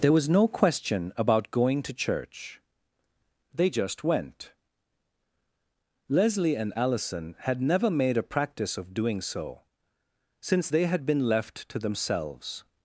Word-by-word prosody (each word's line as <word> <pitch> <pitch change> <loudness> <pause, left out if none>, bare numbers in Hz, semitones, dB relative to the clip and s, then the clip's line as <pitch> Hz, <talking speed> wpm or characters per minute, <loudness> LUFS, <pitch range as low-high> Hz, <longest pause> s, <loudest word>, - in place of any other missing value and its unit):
There 145 - +7
was 155 -1 +5
no 200 +6 +7
question 110 - +1
about 110 -2 +2
going 130 +3 +2
to 135 - -7
church. - - -5 0.9
They 180 +2 +3
just 95 - -3
went. - - -2 1.6
Leslie 185 0 +3
and 110 -4 -4
Allison 100 -9 -2
had 130 -1 -2
never 185 - +3
made 130 -6 +1
a 115 - +2
practice 145 -8 -3
of 95 +1 -10
doing 110 -3 -1
so 65 -7 -7 0.8
since 180 -4 0
they 160 +3 +2
had 175 -5 -1
been 140 -6 +2
left 110 0 -2
to - - -5
themselves. 85 - -4
130 Hz, 135 wpm, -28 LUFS, 110-160 Hz, 1.6 s, There